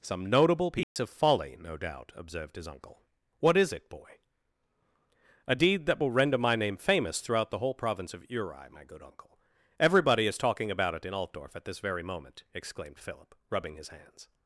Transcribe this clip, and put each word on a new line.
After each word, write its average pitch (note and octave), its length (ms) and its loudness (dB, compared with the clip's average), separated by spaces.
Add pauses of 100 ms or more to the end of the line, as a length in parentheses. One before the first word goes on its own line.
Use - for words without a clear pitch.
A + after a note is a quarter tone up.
"Some F#2 240 -6
notable D#3+ 460 4
piece - 320 -4
of A#2 100 -4
folly, G2+ 480 2
no E2 180 -10
doubt," D2 380 -10
observed E2 400 -10
his E2 140 -10
uncle; - 340 -18 (380)
"what E3+ 160 6
is G3 160 4
it, - 180 -12
boy?" - 280 -18 (1300)
"A B2+ 80 2
deed E3+ 320 2
that D3+ 120 0
will C#3+ 120 2
render C3 260 4
my A#2+ 180 4
name G#2 220 0
famous C#3+ 420 2
throughout A2+ 300 0
the G#2 100 -4
whole B2+ 140 -2
province F#2+ 400 -4
of F2 160 -16
Uri, D#2+ 400 -8
my D2+ 140 -20
good D#2 180 -18
uncle. - 380 -20 (400)
Everybody D3+ 480 6
is G2+ 100 0
talking A#2 320 0
about F#2 240 0
it D#2+ 120 -8
in F#2 100 -6
Altdorf F2 400 -8
at - 100 -14
this F#2+ 140 -8
very F2+ 240 -4
moment," E2 400 -10 (100)
exclaimed D#2 460 -12
Philip, - 340 -14 (160)
rubbing E2 280 -4
his D#2 120 -16
hands. - 400 -20 (160)